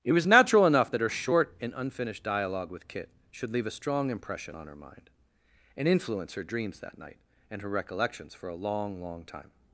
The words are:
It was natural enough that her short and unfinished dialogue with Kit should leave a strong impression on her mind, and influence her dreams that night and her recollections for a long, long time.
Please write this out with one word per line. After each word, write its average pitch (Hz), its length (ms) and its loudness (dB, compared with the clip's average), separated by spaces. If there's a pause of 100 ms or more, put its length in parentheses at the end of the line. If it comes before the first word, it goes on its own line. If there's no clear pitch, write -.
It 123 100 2
was 170 140 4
natural 220 380 8
enough 143 280 6
that 113 100 -2
her 117 80 2
short 127 520 0
and 120 160 -6
unfinished 127 460 -6
dialogue 95 480 -2
with 87 160 -12
Kit - 240 -10 (220)
should 117 180 -8
leave 117 160 -2
a 107 60 -4
strong 139 380 -4
impression 95 460 -8
on 80 140 -12
her 73 80 -16
mind, 71 340 -20 (680)
and 139 100 0
influence 113 460 0
her 98 100 -8
dreams 104 380 -6
that - 160 -14
night 76 200 -18 (320)
and 101 120 -10
her 101 80 -8
recollections 98 640 -4
for - 160 -12
a 85 60 -8
long, 101 460 -4
long 85 220 -10
time. 73 280 -16 (220)